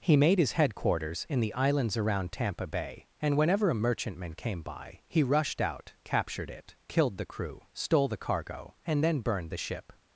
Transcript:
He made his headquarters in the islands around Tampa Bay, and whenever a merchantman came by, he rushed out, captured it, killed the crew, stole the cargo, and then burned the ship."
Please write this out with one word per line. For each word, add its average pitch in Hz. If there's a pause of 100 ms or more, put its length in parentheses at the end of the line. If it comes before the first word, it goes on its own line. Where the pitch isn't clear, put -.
He 151
made 165
his 143
headquarters 87
in 135
the 107
islands 131
around 101
Tampa 104
Bay, 78 (140)
and 147
whenever 180
a 127
merchantman 98
came 90
by, -
he 165
rushed 143
out, 80 (100)
captured 98
it, - (120)
killed 123
the 98
crew, - (100)
stole 139
the 110
cargo, - (100)
and 147
then 160
burned 92
the 87
ship." - (220)